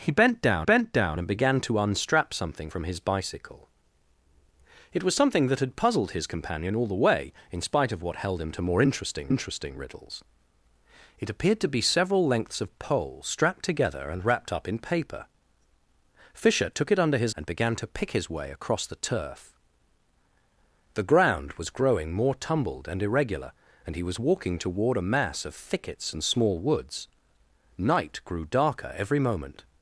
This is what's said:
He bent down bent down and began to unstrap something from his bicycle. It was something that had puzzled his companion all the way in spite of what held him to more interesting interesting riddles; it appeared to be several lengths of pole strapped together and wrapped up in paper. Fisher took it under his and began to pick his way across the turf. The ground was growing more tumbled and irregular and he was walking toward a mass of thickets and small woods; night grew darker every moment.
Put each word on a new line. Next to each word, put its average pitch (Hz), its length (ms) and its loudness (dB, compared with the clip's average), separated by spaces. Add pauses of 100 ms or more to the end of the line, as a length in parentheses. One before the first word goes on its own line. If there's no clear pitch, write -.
He - 100 0
bent 233 300 4
down 90 260 4
bent 226 300 4
down 87 260 2
and 87 80 -2
began 127 360 2
to 110 160 0
unstrap 104 560 2
something 80 340 -6
from 80 180 -6
his 87 160 -4
bicycle. - 680 -4 (1200)
It 180 120 -2
was 185 100 2
something 233 320 4
that 131 140 2
had 131 160 -2
puzzled 190 340 2
his 82 160 -4
companion 82 480 -4
all 117 140 0
the 98 180 0
way 78 280 2 (180)
in 87 100 -6
spite 139 300 0
of 87 100 -6
what 85 140 -4
held 95 260 -4
him 80 120 -4
to - 80 -6
more 90 200 4
interesting 101 480 0
interesting 73 500 -4
riddles; - 480 -14 (960)
it 92 100 -4
appeared 214 300 2
to 190 80 0
be 127 140 0
several 185 440 2
lengths 120 360 0
of - 180 -8
pole 69 460 -4
strapped - 360 0
together 87 480 -2
and 90 140 -6
wrapped 113 300 2
up 85 160 -4
in 113 100 -4
paper. - 460 -4 (1080)
Fisher 214 360 2
took - 200 -2
it 190 100 4
under 151 180 4
his 110 180 0
and - 100 -8
began 117 300 0
to 110 100 -6
pick - 240 -6
his 92 180 -2
way 73 220 -6
across - 380 -4
the - 80 -12
turf. - 640 -6 (1300)
The 101 120 0
ground 107 520 4
was 82 120 -6
growing 101 420 2
more 120 220 0
tumbled 117 540 -4
and 98 160 -2
irregular 104 480 0 (340)
and 80 80 -6
he 87 80 -4
was 87 160 -4
walking 113 400 0
toward 104 400 0
a 90 100 -2
mass 107 380 -2
of 78 80 -10
thickets - 580 -8
and 78 120 -6
small 107 340 2
woods; 95 500 -4 (680)
night 113 460 0
grew 82 220 -6
darker 131 500 0
every 143 240 0
moment. 87 440 -2 (180)